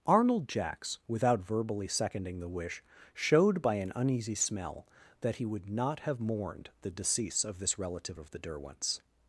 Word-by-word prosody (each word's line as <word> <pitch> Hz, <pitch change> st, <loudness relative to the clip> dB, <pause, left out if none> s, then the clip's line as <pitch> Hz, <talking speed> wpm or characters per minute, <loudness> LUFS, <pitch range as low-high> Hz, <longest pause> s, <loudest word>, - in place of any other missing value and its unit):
Arnold 220 Hz, -, +6 dB
Jacks, -, -, -3 dB
without 115 Hz, +1 st, +4 dB
verbally 105 Hz, 0 st, -2 dB
seconding 95 Hz, -4 st, -2 dB
the 85 Hz, 0 st, -8 dB
wish, 85 Hz, -1 st, -6 dB, 0.3 s
showed 185 Hz, +5 st, +6 dB
by 105 Hz, -, +3 dB
an 95 Hz, -2 st, -3 dB
uneasy 125 Hz, -3 st, 0 dB
smell 105 Hz, -3 st, -1 dB, 0.3 s
that 115 Hz, -3 st, 0 dB
he 125 Hz, -, -4 dB
would 105 Hz, -3 st, -5 dB
not 125 Hz, +8 st, -1 dB
have 150 Hz, -5 st, -2 dB
mourned 110 Hz, -3 st, -4 dB
the -, -, -5 dB
decease -, -, +2 dB
of 105 Hz, -3 st, -8 dB
this 95 Hz, -2 st, +2 dB
relative 90 Hz, -2 st, -6 dB
of 80 Hz, -1 st, -16 dB
the -, -, -10 dB
Derwents. 70 Hz, -1 st, -4 dB
105 Hz, 170 wpm, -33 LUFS, 95-125 Hz, 0.3 s, Arnold